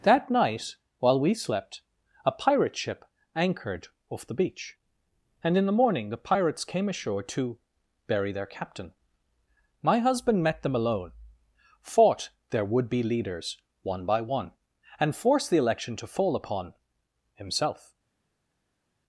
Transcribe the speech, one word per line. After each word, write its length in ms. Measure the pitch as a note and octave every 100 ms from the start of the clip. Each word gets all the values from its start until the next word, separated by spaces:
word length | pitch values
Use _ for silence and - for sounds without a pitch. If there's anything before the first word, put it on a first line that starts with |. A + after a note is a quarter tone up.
That 280 | G3 C4+ -
night, 460 | B3 D3 A2 - - _ _
while 220 | B2 C3
we 160 | D3
slept, 460 | A3+ - G#2 - - _ _ _ _
a 60 | C3+
pirate 440 | - - C#4 C3+
ship 300 | - - G2+ - _ _
anchored 540 | D#3+ F#3 - A2 F2+ - _ _
off 160 | A2+
the 80 | -
beach, 460 | A2+ F#3 - - - _ _ _ _ _ _
and 120 | E3
in 120 | F#3 G3
the 120 | G#3
morning 300 | B3+ D3+ G#2
the 160 | A2+
pirates 400 | - G3 E3+ -
came 240 | - F3 G3+
ashore 320 | F#3 A#2+ G2+
to 380 | G2+ - B2+ A2+ _ _ _ _ -
bury 240 | G#2 G2
their 160 | G2 G2
captain. 460 | - - - F#2 _ _ _ _ _ _ _ _ _
My 160 | D3+ A3+
husband 420 | A#3+ B3+ A#3+ G3+
met 220 | D#3 D#3+
them 120 | C#3+
alone, 360 | B2+ A#2 G#2+ E2+ - - _ _ _ _ _
fought 480 | - - G#3+ - - _ _
their 160 | A#2+
would 240 | G2+ A#2+ B2
be 140 | B2
leaders 540 | A2 A#2 G2 F2 - - _ _
one 240 | G2 F#2 F2+
by 140 | A2
one, 320 | A2+ C3+ E2+ _ _ _ _ -
and 160 | D3+
forced 360 | - A#3 C#4 -
the 60 | E3
election 380 | A#2+ G#2+ - A2
to 100 | A2
fall 280 | - F#3+
upon 380 | A#2 - G2+ F2+ - _ _ _ _ _
himself. 580 | _ F#2+ - D3 - - _ _ _ _ _ _ _ _ _ _ _